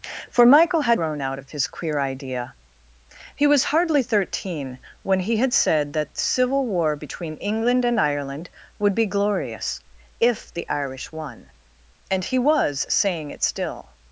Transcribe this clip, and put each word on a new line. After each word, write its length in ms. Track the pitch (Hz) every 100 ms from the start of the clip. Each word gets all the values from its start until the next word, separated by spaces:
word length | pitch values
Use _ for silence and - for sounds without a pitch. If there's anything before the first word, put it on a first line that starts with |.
| - - -
For 160 | - 240
Michael 340 | 285 330 330
had 180 | 240
grown 260 | 226 160 151
out 180 | 135 139
of 120 | 139
his 180 | 147 -
queer 320 | - 165 151
idea. 560 | 139 135 135 127 123 - _ _ _ - _ - - -
He 100 | 285
was 180 | 285
hardly 380 | - 311 339 294
thirteen 800 | 240 214 185 - 190 160 135 123 - -
when 180 | 190 190
he 160 | 185 220
had 160 | 254
said 400 | - 196 156 147
that 240 | 151 151 -
civil 500 | - - 247 269 254
war 300 | 185 156 151
between 400 | 151 - 160 156
England 480 | 208 220 226 254
and 160 | 240 233
Ireland 480 | 151 143 139 139 175 - - _
would 160 | 208
be 120 | 190 214
glorious 760 | 202 208 196 131 107 - - - - - -
if 320 | 233 226 -
the 160 | 170 -
Irish 420 | 147 135 131 -
won, 380 | 156 147 107 76 _ _ _ _ _ _
and 140 | 190
he 140 | - 254
was 480 | 254 311 160 139 -
saying 420 | - 196 170 147
it 140 | -
still. 460 | - - 175 120 - - _